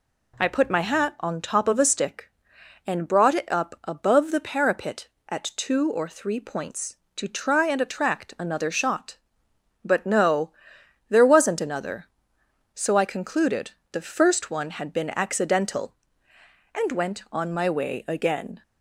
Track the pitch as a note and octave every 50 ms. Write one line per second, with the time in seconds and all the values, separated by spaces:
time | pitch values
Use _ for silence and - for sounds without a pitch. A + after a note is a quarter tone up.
0 | _ _ _ _ _ _ _ - F#3 F3+ - - C4+ F3+ F#3 F3 E3+ G3+ C4+ D#4
1 | D4 D4 - - - E3+ E3+ E3 - - - G#3 G#3+ A3 A3 A#3+ C#4 C#4 - -
2 | C#3+ C#3 _ - - _ _ _ _ _ _ - - - - _ _ - F3+ F3
3 | E3+ D#3+ F#3+ G3 G#3+ B3+ C#4+ - - - - F3 E3 - - _ - - E3 D3+
4 | - F#3 A#3 C#4+ D4 D#4+ D#4 D4+ D4+ - - C4+ D4 B3+ F3+ - - E3 - -
5 | - _ _ _ _ - - - - - _ - - - C4 C4+ D4 D#4+ - -
6 | D#3 E3 - - - G3+ G#3 A#3+ - - - E3+ D3 - - - - - - _
7 | _ _ _ - G#3 G3 - - - C4+ C#4 D4+ D#4+ E4 C#4 C4 B3+ B3+ - -
8 | D4 B3 D#3+ - - - - - F3+ E3+ D#3+ D#3 D#3+ D3+ - - - C4 G#3 -
9 | _ - - _ _ _ _ _ _ _ _ _ _ _ _ _ - E3+ F#3 F3
10 | - F#3+ G#3+ A3 F#3+ E3+ D#3 D3 D#3+ - _ _ _ - - - - _ _ _
11 | _ _ G#3 A3+ A#3+ B3+ D4 D#4 C#4+ - E3+ D#3 E3 D3 D3 C#3 - - F#2+ A#2
12 | - _ _ _ _ _ _ _ _ _ _ _ _ _ _ - - - G3+ G3+
13 | G3 F#3+ - F#3+ F#3 - - D#4 E4 C4 - G2+ - - _ _ _ _ - E3+
14 | D#3+ - - - D#4 F4+ F4 - - - D#3+ D#3 D3 D#3 - - - C#3+ - E3+
15 | D#3+ D#3+ - - F#3+ - - - F3+ D#3+ F#3 F#3+ G3 G3 - - G#2 - _ _
16 | _ _ _ _ _ _ _ _ - _ _ _ _ _ _ - A4+ F4 C4+ F#3
17 | F3 F3+ G3+ - - _ - D#3 E3 E3+ E3+ E3+ F3 F#3 D#3+ D3 B2+ C3 B2+ B2
18 | - - E3 D#3+ - E3 D#3 - - - - - _ _ _ _